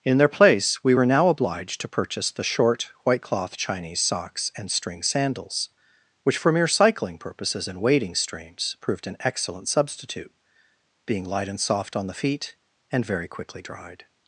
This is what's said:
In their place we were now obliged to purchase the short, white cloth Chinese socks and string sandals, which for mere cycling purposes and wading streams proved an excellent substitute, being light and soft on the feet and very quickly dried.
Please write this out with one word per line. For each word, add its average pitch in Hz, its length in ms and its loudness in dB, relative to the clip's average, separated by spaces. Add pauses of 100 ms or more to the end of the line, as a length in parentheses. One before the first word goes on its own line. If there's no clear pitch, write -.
In 131 140 4
their 143 120 8
place 139 540 6
we 127 120 6
were 127 120 6
now 139 220 4
obliged 95 540 -2
to 113 80 -8
purchase - 420 -4
the - 120 -8
short, - 460 0 (140)
white 123 180 2
cloth 92 360 -4
Chinese 87 440 -6
socks - 540 -4
and 95 160 -10
string 85 320 -6
sandals, 135 680 -4 (540)
which - 140 2
for 160 160 2
mere 165 160 2
cycling 113 480 2
purposes - 500 -6
and 92 140 -8
wading 113 340 2
streams - 640 -6
proved - 280 -4
an 98 140 -8
excellent 95 460 -4
substitute, - 640 -2 (760)
being 98 200 -2
light 98 240 -2
and 101 100 -8
soft - 380 -2
on 98 100 -2
the 95 60 -8
feet - 420 -4 (360)
and 123 140 0
very 90 220 -4
quickly - 340 -12
dried. - 440 -16 (220)